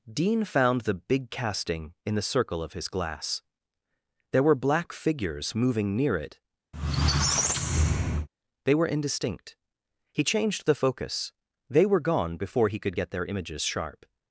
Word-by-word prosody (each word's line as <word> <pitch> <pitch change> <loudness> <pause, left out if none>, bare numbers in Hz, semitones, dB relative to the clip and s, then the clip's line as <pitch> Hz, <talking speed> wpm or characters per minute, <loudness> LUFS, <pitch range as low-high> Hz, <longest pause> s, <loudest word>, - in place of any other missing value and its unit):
Dean 210 - +1
found 125 -7 +3
the 105 -3 -1
big 125 +8 -2
casting 90 - -4
in 105 - -1
the 105 - -1
circle 85 -4 0
of 80 - -10
his - - -5
glass. - - -4 0.9
There 130 - +5
were 155 +2 +6
black 145 +6 0
figures 95 - -2
moving 110 -4 +1
near 140 +4 +2
it; - - -7 2.2
they 135 - +5
were 165 +2 +3
indistinct. 150 -2 -3 0.6
He 150 - +1
changed 215 +4 +1
the 150 -4 +4
focus, 130 -1 -1 0.4
they - - +7
were 200 -3 +4
gone 140 - 0
before 105 +2 +1
he 105 - -6
could 100 -3 -4
get - - -3
their 90 -2 -4
images 90 -6 -5
sharp. - - -4
125 Hz, 145 wpm, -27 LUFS, 100-150 Hz, 2.2 s, they